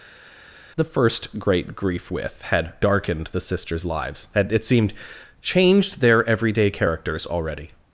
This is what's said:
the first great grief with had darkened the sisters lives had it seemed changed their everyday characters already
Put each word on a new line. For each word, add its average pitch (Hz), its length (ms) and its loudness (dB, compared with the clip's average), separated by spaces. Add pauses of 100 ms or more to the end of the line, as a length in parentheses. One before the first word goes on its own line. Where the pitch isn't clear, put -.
(760)
the 160 80 0
first - 540 0
great 92 380 0
grief 90 340 -4
with - 320 -8
had 82 380 -2
darkened 92 480 0
the - 120 -4
sisters 85 440 -4
lives 76 500 -6
had 98 160 0
it 110 140 0
seemed 113 280 2 (480)
changed 185 600 4
their 117 280 6
everyday 110 420 2
characters 82 560 -2
already 78 440 -6 (220)